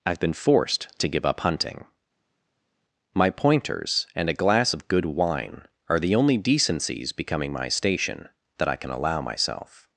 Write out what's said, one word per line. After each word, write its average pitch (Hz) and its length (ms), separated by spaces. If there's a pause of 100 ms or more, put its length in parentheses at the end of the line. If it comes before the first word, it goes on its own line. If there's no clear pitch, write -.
I've 87 160
been 85 140
forced - 540 (100)
to - 100
give 73 200
up 69 140
hunting; - 440 (1300)
my 95 160
pointers - 840
and 82 140
a 80 60
glass 104 400
of 78 160
good 90 180
wine 73 600 (220)
are 82 120
the 90 160
only 135 200
decencies 85 760
becoming 73 420
my 64 140
station - 600 (300)
that 71 120
I 67 60
can 65 140
allow 76 320
myself. - 760